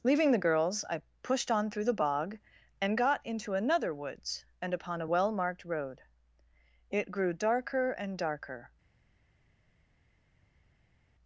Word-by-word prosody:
Leaving 290 +4 +6
the 245 - +6
girls, 170 +2 +3
I 165 -2 -2 0.2
pushed 255 -1 0
on 215 -1 +3
through 210 0 -3
the 245 - +4
bog, 155 +4 0 0.4
and 200 +2 +2
got 270 +4 +4
into 220 -3 -5
another 245 - +2
woods 145 -1 -6 0.2
and 180 0 -3
upon 175 -1 -3
a 160 - -4
well 180 +5 +3
marked 180 -3 -2
road. 145 -6 -5 0.9
It 205 +1 -1
grew 185 -3 +1
darker 250 +6 +1
and 195 -4 -6
darker. 145 - -5
195 Hz, 135 wpm, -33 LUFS, 165-225 Hz, 0.9 s, Leaving